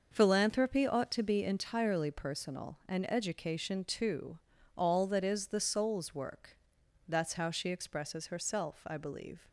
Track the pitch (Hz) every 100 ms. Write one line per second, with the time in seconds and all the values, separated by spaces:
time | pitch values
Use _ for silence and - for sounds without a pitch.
0 | _ - 202 190 214 254 254 277 277 233
1 | 247 - 214 208 190 196 - 233 226 180
2 | 151 - 139 147 - 131 - 151 - 185
3 | 190 240 190 160 170 160 - 190 185 -
4 | 226 156 127 165 _ _ - - 175 175
5 | 190 202 190 208 196 208 - 208 220 214
6 | - 143 131 - - - _ _ _ _
7 | - 165 165 - 165 165 180 180 - 151
8 | 147 160 - 175 - 214 156 - - 151
9 | 151 135 - 170 -